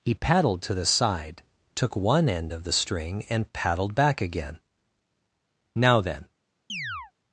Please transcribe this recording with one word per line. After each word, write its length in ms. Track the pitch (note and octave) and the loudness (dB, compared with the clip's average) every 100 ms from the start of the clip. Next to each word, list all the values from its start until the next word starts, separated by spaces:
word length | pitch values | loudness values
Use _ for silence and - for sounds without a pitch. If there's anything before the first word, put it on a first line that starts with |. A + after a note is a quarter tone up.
He 120 | - | -2
paddled 480 | G#2+ - F3+ C#3+ F2+ | -2 2 4 2 0
to 120 | - | -4
the 120 | F#2 E2 | -2 0
side, 560 | - A#2 F2+ D2+ E2 _ _ _ - | 2 0 0 -8 -16 _ _ _ -4
took 200 | B2 G#2 | -2 0
one 340 | G2 D3+ D3+ | 2 4 2
end 240 | F2 D#2+ | 0 -4
of 120 | D#2 | -6
the 80 | E2+ | -2
string 540 | - - F2+ D#2+ G2+ - | -2 -2 -4 -4 -8 -4
and 220 | A2+ A2 | -4 -4
paddled 440 | - F2+ E2+ G2+ G#2 | -4 -2 0 0 2
back 260 | D3 C#3 | 2 2
again. 380 | F#2 E2+ C#2+ D#2+ _ _ _ _ _ _ _ _ _ _ _ | -4 -4 -8 -12 _ _ _ _ _ _ _ _ _ _ _
"Now 280 | A2+ B2 A#2 | 4 6 6
then." 260 | F2+ D2+ - _ _ _ _ - C6+ C6+ A5+ _ _ | 4 -6 -12 _ _ _ _ -10 -8 -10 -14 _ _